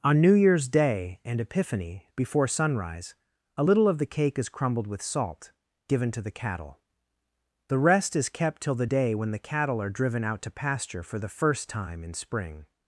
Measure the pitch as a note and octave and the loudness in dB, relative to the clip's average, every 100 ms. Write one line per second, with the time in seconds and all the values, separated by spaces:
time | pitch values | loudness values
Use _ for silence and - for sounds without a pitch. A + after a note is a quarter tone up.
0 | C#3+ D3+ E3+ G3+ G3 F3 C3 D#3 D3 G2+ | 4 6 8 8 8 6 4 2 4 0
1 | F2+ F2+ A#2+ A#2 A#2 F3+ F#3 G#2+ E2+ F#2 | -4 -10 -6 -4 -2 -4 -2 -4 -4 -10
2 | _ - B2+ D3+ C3+ - D#3 B2+ F2 E2 | _ -4 -2 0 0 0 0 0 -4 -10
3 | - - _ _ _ - D#3 G#3 G#3+ D#3 | -14 -20 _ _ _ 0 4 4 4 2
4 | D3 - D3 - A#2 - C3 A#2 G#2 G2+ | -2 0 0 0 -6 -4 -2 -2 -4 -8
5 | - D3+ G2+ D2 - _ _ _ - C3+ | -6 -4 -4 -6 -20 _ _ _ -2 0
6 | A#2+ A2+ G#2 - A2 F2 D2 - _ _ | 0 -4 -8 -6 -6 -6 -10 -18 _ _
7 | _ _ _ _ _ _ _ C3+ D#3 G3 | _ _ _ _ _ _ _ 2 6 4
8 | - D#3 B2+ - E3 - D3 B2 A#2+ C3+ | 2 -2 -4 -2 -2 -2 -4 -2 0 2
9 | B2 G#2+ A2 G#2+ - D3+ D3 A#2 G2+ G2+ | 2 0 -2 -4 -6 -4 -2 -2 -4 -2
10 | C3 A#2 A2 A2 A2 - C#3+ C3+ - F2+ | -2 0 -2 -4 -10 -6 -4 -4 -6 -10
11 | E2+ A2 G2+ - D#3 C#3 - A2+ F2 E2+ | -8 -8 -8 -2 0 0 -6 -8 -8 -10
12 | E2 E2+ - A#2 E2+ D2+ D2 _ | -10 -12 -6 -6 -6 -12 -18 _